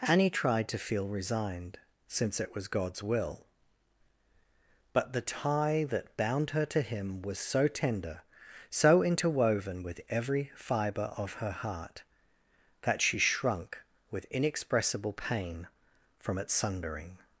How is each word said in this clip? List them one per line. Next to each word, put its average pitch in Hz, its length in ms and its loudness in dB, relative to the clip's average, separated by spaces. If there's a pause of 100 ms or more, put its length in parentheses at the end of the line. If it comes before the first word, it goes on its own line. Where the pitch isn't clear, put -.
Annie 180 240 6
tried 113 380 2
to 104 100 -4
feel 98 280 -2
resigned, 95 680 -4 (300)
since - 320 -2
it - 160 -6
was 98 120 -6
God's 92 360 -2
will. 101 420 -2 (1500)
But 127 200 2
the 127 80 0
tie 151 680 0
that - 280 -4
bound 131 340 2
her 151 160 0
to 156 140 0
him 98 400 -4
was 95 160 -6
so 135 300 2
tender, 104 540 -2 (500)
so 170 320 8
interwoven 113 800 2
with 87 260 -8
every 139 460 0
fibre 107 600 -2
of 101 160 -4
her 107 180 -4
heart, 90 500 -8 (800)
that 110 180 0
she - 200 0
shrunk - 640 0 (260)
with 98 220 -4
inexpressible 113 840 0
pain 87 540 -4 (500)
from 95 220 -2
its - 140 -2
sundering. 87 680 -2 (200)